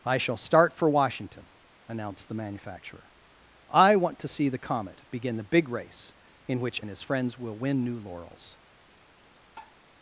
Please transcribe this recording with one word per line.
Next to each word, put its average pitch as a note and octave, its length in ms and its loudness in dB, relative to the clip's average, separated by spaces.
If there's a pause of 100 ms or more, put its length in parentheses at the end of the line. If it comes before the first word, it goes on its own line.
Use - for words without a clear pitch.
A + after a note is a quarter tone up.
"I B2+ 140 0
shall A#2+ 200 -2
start E3 360 6
for D#3+ 160 2
Washington," C#3 580 0 (400)
announced G#2+ 400 -10
the A2+ 60 -10
manufacturer. G2+ 800 -12 (560)
"I F#3+ 260 8
want F3 240 0
to - 80 -8
see C#3+ 220 0
the B2+ 80 -4
Comet A2 540 -6
begin A#2+ 260 -4
the A2 60 -6
big D#3+ 260 2
race - 440 -10 (340)
in B2+ 120 -2
which A#2+ 220 -4
and G#2+ 120 -10
his F#2+ 100 -12
friends B2+ 400 -4
will A2+ 180 -8
win C3 280 0
new A#2+ 160 -6
laurels." F2 580 -14 (1400)